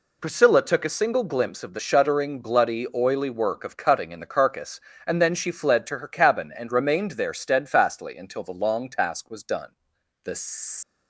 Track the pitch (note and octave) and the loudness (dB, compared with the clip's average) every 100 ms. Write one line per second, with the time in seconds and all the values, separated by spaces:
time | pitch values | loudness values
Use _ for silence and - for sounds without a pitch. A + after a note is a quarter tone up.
0 | _ _ D#3+ - A#3+ D#3 - E3+ D#3 - | _ _ -10 6 8 8 4 -2 -2 -2
1 | A3+ B3 F#3+ C3+ G#2 - A2 G2 - C#3+ | 0 0 0 -2 -2 -4 -12 -10 2 4
2 | C#3+ C#3+ C#3+ C#3 A2 A#2+ A#2 A#2 A#2+ B2 | 4 0 -2 -8 0 2 2 0 -4 0
3 | B2+ C#3 C#3 A#2 G#2 - G2 - - B2+ | 0 0 -2 -2 -2 -2 -10 -2 2 2
4 | E2 E2+ - - C3+ - D2 - - - | 0 -10 -4 2 2 0 -12 -16 -20 -10
5 | - E3+ E3 F3 F3+ E3+ D3 A#2+ - C3 | -4 2 2 2 -6 -2 2 2 2 -10
6 | C#3+ - D#3 G#2+ D#2 D#2 A#2 B2 C#3 D#3+ | -10 4 4 4 -4 -12 -2 0 2 0
7 | G#3 A2+ F2+ - - C3+ D3 C#3 F#2 - | -2 -4 -4 -4 0 -2 2 2 2 0
8 | D#2 B1+ F#2 A#2 F#2+ F2+ G#2 A2+ B2+ - | -12 -14 -12 -12 -10 -4 -2 -2 -4 -4
9 | F2+ - - A2 - F#2 C#2 _ _ _ | -4 -4 -12 -16 -6 -6 -6 _ _ _
10 | _ _ - - - - - - - _ | _ _ -10 -10 -10 -12 -12 -14 -16 _